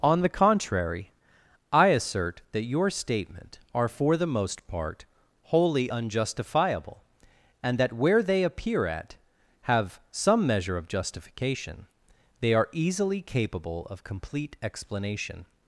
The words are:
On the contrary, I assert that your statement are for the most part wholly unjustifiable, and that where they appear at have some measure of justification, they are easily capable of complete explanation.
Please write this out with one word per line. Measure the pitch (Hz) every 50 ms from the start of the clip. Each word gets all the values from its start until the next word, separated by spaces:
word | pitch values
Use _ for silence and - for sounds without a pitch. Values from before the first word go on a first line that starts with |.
| -
On | 147 160 175
the | 180 180
contrary, | - - 196 208 220 196 - - - 92 87 82 85 90 101 _ _ _ _ _ _ _ _ _ _ _ _ _
I | - 151 180
assert | 196 160 117 - - - 101 87 87 - - - _ -
that | 107 113
your | 120 131 156 185 202
statement | - - - - 120 107 87 - - 87 - - - - _ _ -
are | 123 120
for | 117 - - 139 147 165
the | 160 175
most | 165 135 110 98 95 - - _
part | - 95 85 80 78 - - - _ _ _ _ _ _ _ _
wholly | _ - 165 175 170 151 135 127 120
unjustifiable, | 120 117 117 110 104 113 110 - - - 117 - - 151 180 185 123 82 - - - - _ _ _ _ - _ _ _ _ _ _ _
and | - 123 123
that | 123 127 123
where | 117 117 131 165 208 233 214
they | 180 190 190 185
appear | 165 - - - 226 233 165 101
at | 85 80 80 - _ - _ _ _ _ _ _ _ _ _ _
have | - 120 117 104 90 - - _ _
some | - - - 196 214 233 202
measure | 135 110 101 87 92 90
of | 87 80
justification, | - - 95 92 - - 90 - - _ - 127 131 135 - - - 78 - - _ _ _ _ _ - _ _ _ _ _
they | - 117 113
are | 113 110 -
easily | - 165 160 180 185 196 202 196 196 202
capable | 180 - - 123 110 101 - 90 80 82 82 85 - -
of | 98 92 _
complete | - 101 92 - - - 147 147 147 - _ -
explanation. | 107 - - - _ 107 101 98 104 104 101 - - - 85 85 _ _ _ _